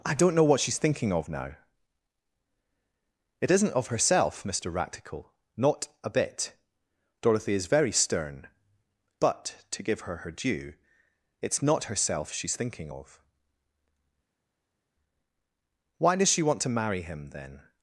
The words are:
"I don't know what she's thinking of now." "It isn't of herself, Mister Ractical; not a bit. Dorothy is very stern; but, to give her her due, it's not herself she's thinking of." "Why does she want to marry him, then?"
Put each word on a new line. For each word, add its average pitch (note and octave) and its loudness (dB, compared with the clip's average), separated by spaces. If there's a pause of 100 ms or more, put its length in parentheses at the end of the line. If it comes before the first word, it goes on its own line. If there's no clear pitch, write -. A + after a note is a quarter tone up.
"I - 0
don't E3+ 4
know E3 6
what D3 6
she's - -2
thinking C#3+ 2
of E2 -2
now." C#2 -8 (1800)
"It C3 2
isn't G3 4
of B2+ 0
herself, - 2
Mister F#2 -4
Ractical; - -6 (260)
not C3+ 0 (140)
a - -6
bit. - -2 (680)
Dorothy A2 2
is F#2+ -2
very C#3+ 2
stern; D2 -2 (720)
but, - -2
to - -8
give G#2+ -4
her F2 -8
her E2+ -10
due, D2+ -6 (680)
it's - -4
not D3 0
herself E2 -4
she's - -6
thinking G2+ -8
of." - -16 (2750)
"Why F3 4
does F#3 4
she F3 2
want D3 2
to A#2+ -2
marry G#2+ 0
him, D2+ -10
then?" C#2 -14 (200)